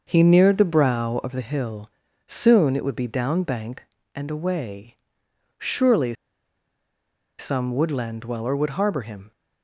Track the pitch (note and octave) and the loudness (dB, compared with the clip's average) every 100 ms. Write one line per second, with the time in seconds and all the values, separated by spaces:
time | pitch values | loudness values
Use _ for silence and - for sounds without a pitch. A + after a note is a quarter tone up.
0 | _ E3 E3+ F3 G3 G3 F#3 D#3+ C3+ A#2+ | _ 4 6 8 6 4 2 4 2 0
1 | A#2 A#2+ - B2+ A2+ C#3+ A#2+ G#2+ G2+ _ | -2 -4 -6 -8 -6 -6 -6 -8 -14 _
2 | _ _ _ - A#3 A#3 C#3+ C3+ C3+ B2 | _ _ _ 0 4 6 4 0 -4 -4
3 | B2 B2+ B2 E3+ F3 A#2+ A2 C3 _ _ | -4 -2 -2 -2 -2 -4 -6 -12 _ _
4 | _ C#3 D3 D3+ F3 F3+ A2+ G2+ A2+ _ | _ -10 -8 -6 -4 -4 -6 -10 -16 _
5 | _ _ _ _ _ _ - - C4 G3+ | _ _ _ _ _ _ -8 0 2 4
6 | B2 A#2 _ _ _ _ _ _ _ _ | 0 -4 _ _ _ _ _ _ _ _
7 | _ _ _ - - C3+ B2 B2 D#3+ C3+ | _ _ _ -16 -6 -4 -2 -2 -2 -2
8 | A#2 A2+ A2+ A#2 A#2 C#3 D3 C#3 G#3 D#3 | -6 -8 -8 -6 -4 -2 -4 -2 -2 -2
9 | A2+ G2+ G2+ _ _ _ | -8 -12 -16 _ _ _